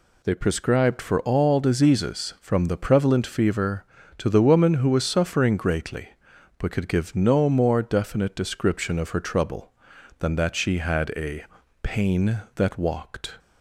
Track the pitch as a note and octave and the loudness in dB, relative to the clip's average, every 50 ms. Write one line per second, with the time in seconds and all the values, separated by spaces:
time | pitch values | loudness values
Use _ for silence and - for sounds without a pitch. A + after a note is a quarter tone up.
0 | _ _ _ _ _ G2 F2+ - - G#2 F2+ - - - B2 B2+ C3 B2 A#2+ - | _ _ _ _ _ -4 -4 0 0 -2 -2 0 0 0 2 4 2 2 0 -2
1 | - - G2 - - A#2 B2 C#3 D3 D3 C#3+ C#3 C#3 C3+ B2 B2 C#3+ D3+ C#3 G#2 | -4 -2 -2 -2 0 0 0 2 2 2 2 2 2 0 2 4 4 4 4 2
2 | E2+ B1 A#1 - - - - _ _ - - F#2 F2+ E2 F2 - - - C3 C#3 | 0 -6 -8 -8 -12 -12 -12 _ _ -2 0 0 2 0 -2 -4 2 4 4 4
3 | C#3+ C3+ C3 B2+ A#2+ - - - A2+ G#2+ G#2 A2 G2 G2 G2 G2 _ _ _ - | 4 4 2 2 0 -2 -2 0 0 2 2 0 -2 -2 -4 -8 _ _ _ -20
4 | - - - - - A2+ G#2 G#2+ A2 C3+ D#3+ E3 E3+ E3+ E3 C3+ B2 C3+ C3 C3 | -20 -20 -20 -4 -2 2 4 6 6 6 6 6 4 4 2 2 2 2 2 0
5 | - - - F#3 F3 - - D3 C3 A#2+ A2 F#2 - F#2 E2 D#2+ - - - - | 0 0 0 0 -2 0 0 2 2 2 2 0 0 -2 -2 -2 -4 -8 -12 -12
6 | - - _ _ _ _ - - - _ _ _ - F2 - - E2+ - - F2 | -14 -14 _ _ _ _ -20 -20 -20 _ _ _ -6 -4 -4 -4 -4 -2 -2 -2
7 | E2 - - F2+ F#2 A2+ C3+ D3 D3+ C#3+ C#3 B2+ B2 A#2+ A#2 A#2 A2+ - G#2+ G2+ | -2 -2 -2 0 2 4 4 2 2 2 2 2 2 2 2 0 0 0 -2 -2
8 | G2+ - - G#2+ G2 F#2+ _ - F#2 - - - - F#2+ F2 - - - F2 E2 | -2 -2 -4 -4 -4 -4 _ -6 -8 -8 -6 0 0 0 0 0 -4 -4 -4 -4
9 | E2 - - F2 - - - F#2+ D#2+ - - - - _ _ _ _ - - - | -4 -4 -4 -6 -6 -2 -2 -2 -2 -2 -6 -12 -14 _ _ _ _ -20 -20 -20
10 | - - - _ - E2 D#2+ D#2+ E2 E2+ - - - G2+ F#2 E2+ D#2+ E2+ E2 D#2 | -20 -20 -10 _ -4 -2 0 0 -2 -2 -2 -4 -2 -2 -2 -2 -2 -2 -2 -2
11 | D#2 - - - D#2 D2 D2 D2+ - _ - - _ _ _ _ - - - A2+ | -2 -4 -6 -8 -8 -8 -10 -12 -14 _ -20 -20 _ _ _ _ -8 -4 -2 0
12 | G2+ F#2+ F#2 F2+ F#2+ G#2+ A#2 G#2+ - _ _ - G2 F#2 - - E2+ E2 D#2+ D#2+ | 0 2 2 2 0 0 -2 -4 -8 _ _ -2 -2 -2 -2 -2 -4 -4 -4 -4
13 | - _ - - - - - - _ _ _ _ | -10 _ -16 -14 -14 -14 -16 -18 _ _ _ _